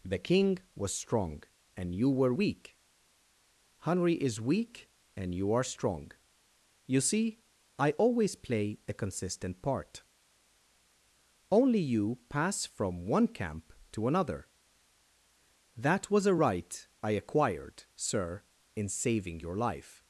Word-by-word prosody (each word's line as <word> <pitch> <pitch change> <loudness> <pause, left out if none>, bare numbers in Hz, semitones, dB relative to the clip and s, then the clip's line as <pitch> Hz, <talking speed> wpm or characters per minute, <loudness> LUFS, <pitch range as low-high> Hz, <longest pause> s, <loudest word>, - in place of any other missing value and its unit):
"The 95 +1 -3
King 190 - +4 0.2
was 100 -3 -3
strong 90 -11 -2 0.3
and 90 -1 -6
you 120 +9 +3
were 130 -2 +4
weak; 125 - -1 1.0
Henry 175 +1 +3
is 130 -8 -1
weak 205 - -2 0.2
and 90 -2 -5
you 100 +3 -1
are 125 +3 +4
strong. 120 - -4 0.7
You 135 +1 +3
see 220 - +2 0.4
I 145 +1 +5
always 225 -4 +3
play 105 -3 -2
a 105 - -5
consistent 95 -3 -6
part." - - -4 1.5
"Only 230 +2 +6
you 120 - 0
pass 185 +8 0
from 90 -4 -5
one 215 - +5
camp 80 - -8 0.2
to - - -3
another." - - 0 1.3
"That 180 - +1
was 205 -1 +5
a 190 - +6
right 90 - +1 0.2
I 105 - -1
acquired, 145 +7 0
sir, 90 +3 -2 0.3
in 105 -2 -4
saving 105 -6 -1
your 85 +2 -8
life." 115 -3 -4
120 Hz, 125 wpm, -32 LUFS, -, 1.5 s, Only